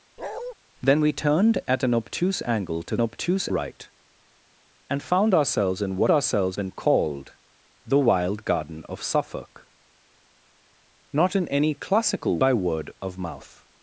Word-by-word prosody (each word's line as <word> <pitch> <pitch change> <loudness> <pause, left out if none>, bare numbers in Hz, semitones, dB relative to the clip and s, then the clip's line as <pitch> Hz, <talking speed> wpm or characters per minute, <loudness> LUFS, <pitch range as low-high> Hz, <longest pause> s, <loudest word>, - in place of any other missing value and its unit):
Then 135 +4 +5
we 150 0 +3
turned 170 +12 +3
at 130 +1 0
an 120 -2 +2
obtuse 175 - -1
angle 95 -8 -2
to - - -4
obtuse 175 - -1
right 95 -3 -5 1.0
and 140 0 -2
found 190 +3 +2
ourselves 105 - +2
in 95 -2 -2
what 115 - +4
ourselves 100 - +2
been 95 -1 -4
called 70 -6 0 0.5
the 140 - +3
wild 105 -5 +2
garden 80 0 -3
of - - -9
Suffolk, - - -4 1.4
not 180 +6 +2
in 185 -4 +1
any 145 +2 +1
classical 215 +8 0
by 130 0 +4
word 90 -8 -1
of 95 -1 -7
mouth. 85 -3 -10
120 Hz, 135 wpm, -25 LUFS, 95-155 Hz, 1.4 s, Then